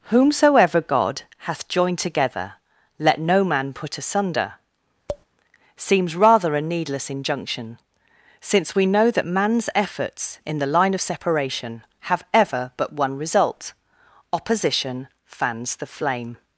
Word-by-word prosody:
"Whomsoever 255 Hz, -, +5 dB
God 160 Hz, -, -1 dB, 0.2 s
hath -, -, -7 dB
joined 180 Hz, -1 st, 0 dB
together, 140 Hz, -8 st, -2 dB, 0.5 s
let 155 Hz, 0 st, +3 dB
no 180 Hz, +5 st, +3 dB
man 135 Hz, -5 st, -1 dB
put 150 Hz, +3 st, -9 dB
asunder," 190 Hz, +4 st, -2 dB, 1.2 s
seems 180 Hz, -4 st, +1 dB
rather 210 Hz, -7 st, +6 dB
a -, -, 0 dB
needless 155 Hz, -4 st, -4 dB
injunction, 135 Hz, -4 st, -5 dB, 0.6 s
since 195 Hz, -5 st, 0 dB
we 195 Hz, -1 st, +4 dB
know 210 Hz, +5 st, +4 dB
that 230 Hz, -, -1 dB
man's 205 Hz, +6 st, 0 dB
efforts 205 Hz, -2 st, -3 dB
in 155 Hz, 0 st, -5 dB
the 140 Hz, -, -1 dB
line 185 Hz, +6 st, +3 dB
of 190 Hz, -, -2 dB
separation 135 Hz, -10 st, -3 dB, 0.2 s
have 180 Hz, 0 st, -1 dB
ever 125 Hz, -, +3 dB
but -, -, -3 dB
one 135 Hz, -2 st, -2 dB
result: 155 Hz, +3 st, 0 dB, 0.6 s
opposition 135 Hz, -, -1 dB, 0.2 s
fans 120 Hz, +1 st, -4 dB
the -, -, -10 dB
flame. 120 Hz, -2 st, -5 dB
165 Hz, 125 wpm, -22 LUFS, 135-195 Hz, 1.2 s, rather